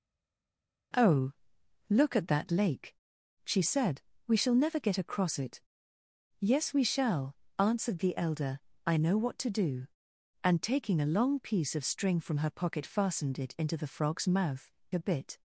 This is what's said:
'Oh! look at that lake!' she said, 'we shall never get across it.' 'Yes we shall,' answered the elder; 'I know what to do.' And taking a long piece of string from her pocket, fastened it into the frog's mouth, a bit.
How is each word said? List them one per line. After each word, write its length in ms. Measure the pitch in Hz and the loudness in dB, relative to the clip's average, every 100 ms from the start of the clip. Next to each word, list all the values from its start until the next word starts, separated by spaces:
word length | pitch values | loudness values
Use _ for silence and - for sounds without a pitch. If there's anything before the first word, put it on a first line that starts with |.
| _ _ _ _ _ _ _ _ _ | _ _ _ _ _ _ _ _ _
'Oh! 380 | - 220 143 131 - _ _ _ _ _ | 4 6 6 2 -6 _ _ _ _ _
look 260 | 208 294 | 2 4
at 120 | 214 170 | 2 0
that 240 | 147 156 | -2 0
lake!' 440 | 170 208 131 - _ _ _ _ _ | 0 0 -2 -8 _ _ _ _ _
she 180 | - 196 | -2 0
said, 400 | 160 277 233 139 _ - - | 0 0 0 -2 _ -20 0
'we 100 | 220 | 0
shall 180 | 254 | 4
never 240 | 240 311 311 | 4 2 0
get 200 | 208 190 | 0 -2
across 400 | - - 180 - | -4 -2 -2 -2
it.' 220 | 131 - _ _ _ _ _ _ _ _ | -6 -8 _ _ _ _ _ _ _ _
'Yes 340 | 202 277 - | 0 0 0
we 100 | 277 | 0
shall,' 520 | 247 - 254 156 135 - - - | 0 0 0 0 -2 -10 -10 0
answered 400 | 202 233 - 180 | 0 0 -4 -2
the 180 | 185 180 | -2 0
elder; 440 | 170 156 139 135 - - - | -2 -2 -4 -4 -12 -6 0
'I 100 | 165 | 2
know 180 | 160 208 | 2 2
what 220 | 233 - | -2 -4
to 120 | 254 | -4
do.' 360 | 208 170 127 131 _ _ _ _ _ | 0 -2 -2 -8 _ _ _ _ _
And 160 | 180 170 | 0 2
taking 400 | - 269 - 165 | 0 -2 0 0
a 60 | 147 | 2
long 320 | 180 254 285 | 2 0 -2
piece 360 | - 202 143 | -2 -2 -2
of 100 | 156 | -4
string 360 | - - 196 175 | -6 -2 0 0
from 180 | - 147 | -2 -2
her 120 | 151 | -2
pocket, 340 | - 175 156 | -2 -4 -4
fastened 540 | - - 196 - 143 135 | -4 -2 -2 -2 -4 -4
it 160 | 131 - | -6 -4
into 200 | 156 151 | -4 -2
the 100 | 147 | -6
frog's 400 | - 151 160 190 | -2 -2 0 0
mouth, 440 | 185 175 131 - _ _ | 0 0 -4 -12 _ _
a 60 | 175 | -4
bit. 380 | 208 147 - - _ | -2 -4 -4 -20 _